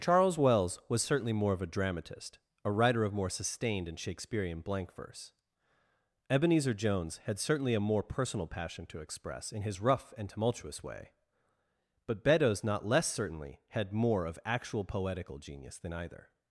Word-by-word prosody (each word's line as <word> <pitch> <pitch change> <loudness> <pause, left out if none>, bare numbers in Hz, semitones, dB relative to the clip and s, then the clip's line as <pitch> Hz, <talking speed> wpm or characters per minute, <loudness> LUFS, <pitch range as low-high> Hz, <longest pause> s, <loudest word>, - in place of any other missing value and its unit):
Charles 180 +1 +6
Wells 115 - +4
was 115 -2 +3
certainly 125 -6 +1
more 105 -2 +2
of 95 - -4
a 95 - -3
dramatist, 95 -2 -5 0.3
a 105 - +1
writer 115 +2 +5
of 105 -2 -1
more 95 -3 -1
sustained 100 -1 -2
and 85 0 -10
Shakespearean 90 -1 -5
blank 95 0 -5
verse; - - -13 0.9
Ebenezer 145 -1 +4
Jones 100 -6 -1
had 110 - -3
certainly 135 0 +2
a 105 -1 0
more 105 -1 +3
personal - - -3
passion - - -8
to - - -12
express - - -8
in 110 - -6
his 100 -2 -5
rough 130 +3 +2
and 105 -2 -7
tumultuous 110 -5 -3
way; - - -12 1.0
but 110 -5 -4
Beddoes, 145 - +5
not 105 -2 -1
less - - +4
certainly, 75 -4 -6
had 105 -2 -4
more 110 -5 +2
of 80 0 -7
actual 115 -1 -2
poetical 95 -6 -5
genius 70 -3 -14
than 85 - -9
either. 85 0 -10
105 Hz, 165 wpm, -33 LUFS, 90-120 Hz, 1.0 s, Charles